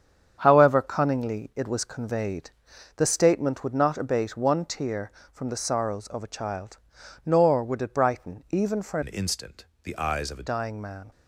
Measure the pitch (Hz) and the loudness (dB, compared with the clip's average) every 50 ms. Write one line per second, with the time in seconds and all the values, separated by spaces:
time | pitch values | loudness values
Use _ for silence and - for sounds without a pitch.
0 | _ _ _ _ _ _ _ - - 143 143 147 147 143 131 135 - - - - | _ _ _ _ _ _ _ 4 6 8 10 10 8 8 6 2 0 0 -2 0
1 | 147 143 135 127 120 113 110 107 110 - _ - 123 110 120 113 - - - - | 0 0 0 -2 -2 -4 -6 -6 -8 -10 _ -6 -4 -4 -4 -4 -4 -8 -8 -8
2 | 117 107 117 113 107 101 95 82 _ - _ _ _ _ - - - - _ - | -6 -4 -4 -4 -2 -4 -4 -6 _ -14 _ _ _ _ -20 -20 -20 -20 _ -2
3 | 151 - - - 175 170 170 - 143 139 131 - - 131 120 135 143 151 151 - | 0 0 2 6 6 6 6 4 0 -4 -2 -2 -6 -4 2 2 2 2 2 -4
4 | 135 131 135 117 113 110 - 120 123 135 147 170 175 - - - 143 123 110 104 | -2 0 0 0 0 -2 -6 0 2 2 2 2 -2 -6 -8 -6 -6 -4 -4 -6
5 | 101 - _ - - _ _ - 135 123 120 120 - - 131 117 113 110 104 101 | -8 -10 _ -20 -20 _ _ -8 -6 -6 -6 -6 -4 -2 -2 -2 -2 -2 -4 -6
6 | 101 - - 117 107 - - - 113 104 101 92 98 107 - _ _ _ _ - | -10 -10 -10 -10 -10 -10 -10 -8 -6 -6 -6 -6 -10 -14 -20 _ _ _ _ -20
7 | - - - - _ 156 160 165 170 165 147 123 120 117 127 120 123 113 _ 135 | -20 -20 -20 -12 _ 2 4 6 6 6 4 2 0 -4 -4 -6 -6 -4 _ 2
8 | 131 127 123 - _ 90 90 110 - _ - 185 208 202 214 214 196 - - 160 | 2 2 0 -2 _ -16 -16 -16 -8 _ -2 -2 0 -2 -2 -6 -6 -6 -6 -6
9 | 143 - - 101 98 87 - - - - - - - _ _ _ _ - - - | -6 -6 -6 -6 -4 -4 -4 -6 -10 -20 -20 -20 -20 _ _ _ _ -12 -8 -4
10 | 78 78 76 73 73 73 71 65 65 - 120 117 113 113 110 104 104 101 98 95 | -4 -2 -2 -4 -4 -8 -10 -10 -8 -6 -4 -4 -4 -6 -8 -10 -10 -10 -12 -14
11 | 98 110 _ _ _ | -16 -20 _ _ _